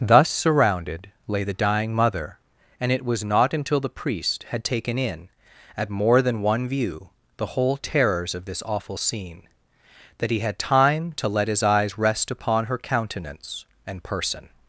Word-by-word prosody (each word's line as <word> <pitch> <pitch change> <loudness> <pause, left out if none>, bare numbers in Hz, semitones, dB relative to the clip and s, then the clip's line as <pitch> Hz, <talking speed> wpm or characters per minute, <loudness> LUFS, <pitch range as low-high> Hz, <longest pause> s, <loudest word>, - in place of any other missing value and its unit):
Thus 120 +7 +8
surrounded 100 - +2 0.2
lay 100 -1 -1
the 100 0 -4
dying 105 +3 0
mother, 115 -3 0 0.4
and 125 - -1
it 130 +1 +1
was 120 -3 -2
not 105 +7 +3
until 145 -2 0
the 135 - -3
priest - - -3
had 115 -1 -5
taken 120 0 -2
in, 90 -10 -3 0.5
at 105 +1 -4
more 110 +5 +4
than 125 -4 -1
one 110 +4 0
view, 120 - -4 0.3
the - - -4
whole 130 +1 0
terrors 100 - +1
of 90 0 -9
this 95 +3 -6
awful 105 -3 -5
scene, 95 -5 -4 0.7
that 115 - -1
he 115 -3 0
had 110 -2 -2
time 145 +5 +4
to 105 - -2
let 105 0 0
his 105 0 +1
eyes 105 -1 +3
rest 110 +3 +1
upon 115 -2 0
her 125 +1 -3
countenance 105 - -5 0.2
and 95 -3 -9
person. - - -4
110 Hz, 170 wpm, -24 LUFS, 100-125 Hz, 0.7 s, Thus